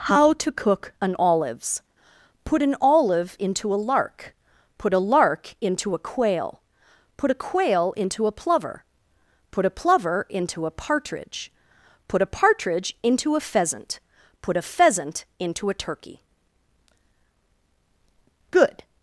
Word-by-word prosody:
"How 300 +1 +7
to 310 0 -3
cook 200 -8 -1
an 185 -2 -1
olives! 175 - +1 0.6
Put 310 -1 +1
an 280 -2 +2
olive 200 - +4
into 200 +1 -2
a 205 - -1
lark, 265 +4 -2 0.4
put 210 -2 -2
a 185 - +5
lark 275 +11 +3
into 195 -2 -2
a 165 - -2
quail; 205 -2 -2 0.6
put 280 -2 0
a - - 0
quail 265 - 0
into 210 +2 -2
a 215 - +2
plover; 330 +8 -2 0.7
put 190 -2 -1
a 190 - +2
plover 335 - +2
into 175 -3 -5
a 160 - -4
partridge; 300 - -5 0.6
put - - -1
a - - +3
partridge 190 - +1
into 255 +6 +2
a 310 - +1
pheasant; - - -2 0.4
put - - -3
a - - -1
pheasant 310 - +2
into 180 +3 -4
a 195 - -2
turkey. - - -10 2.3
Good. 365 - +4
210 Hz, 130 wpm, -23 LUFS, 185-300 Hz, 2.3 s, How